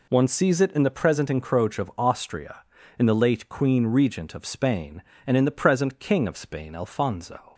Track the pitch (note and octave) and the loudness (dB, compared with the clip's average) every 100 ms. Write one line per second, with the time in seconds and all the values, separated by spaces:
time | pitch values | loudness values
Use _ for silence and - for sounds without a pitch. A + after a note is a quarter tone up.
0 | _ B2 B2+ - F#3 F3 F#3+ D3+ C#3 - | _ 2 4 2 2 4 2 2 0 2
1 | E3+ D3 C3+ C3 - B2+ A2 - F#2 - | 2 2 0 -2 0 2 2 -2 -8 -2
2 | B2 A#2 - D#2+ C#2+ - _ _ - - | 0 0 -6 -10 -12 -18 _ _ -20 0
3 | A#2 A2 A#2+ A2+ - - C#3 B2+ A2+ B2 | 2 4 2 0 -6 -2 2 2 2 2
4 | C3+ G2 D#2+ E2+ - - C3 G2+ D2 D2+ | 2 -2 -12 -12 -14 -4 -2 -2 -6 -16
5 | _ - - C3 C#3 - E3 C3 C#3 - | _ -14 0 2 2 2 0 2 -2 -6
6 | - G3+ G#2 - - D#2 D#2 E2 F2+ - | -2 0 0 -6 -12 -12 -10 -10 -10 -4
7 | C#3 F#2 D#2+ - - | -4 -4 -10 -18 -20